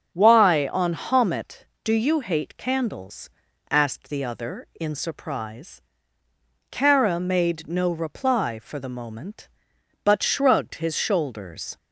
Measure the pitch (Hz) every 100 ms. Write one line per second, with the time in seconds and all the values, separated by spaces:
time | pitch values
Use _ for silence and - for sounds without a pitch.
0 | _ 170 214 233 196 156 143 - 175 165
1 | - 262 214 127 - - _ _ - 220
2 | 240 320 208 160 - - 247 262 240 113
3 | 95 - - _ _ _ _ 147 143 -
4 | _ 143 127 117 120 120 - - 156 147
5 | 170 - - 131 110 110 - - _ _
6 | _ _ _ _ _ _ _ - 285 277
7 | 226 175 180 185 170 160 - 180 180 160
8 | 160 - 262 240 135 110 - 147 127 123
9 | 117 110 170 - - _ _ _ _ _
10 | - 208 - - 269 185 120 - 165 156
11 | - 190 143 107 92 82 - - _